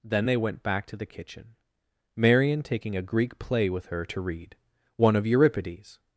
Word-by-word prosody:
Then 110 0 -1
they 125 0 +2
went 110 -4 -4
back 100 -1 -3
to - - -13
the - - -8
kitchen, 115 0 -17 0.6
Marion 130 +6 +4
taking 110 -6 -6
a 90 - -4
Greek 115 +6 -2
play 115 -6 -1
with 90 0 -6
her 85 0 -6
to 95 - -7
read, 85 -2 -9 0.4
one 115 -2 +5
of 105 +1 0
Euripides. 105 - +1
110 Hz, 185 wpm, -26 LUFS, 95-120 Hz, 0.6 s, one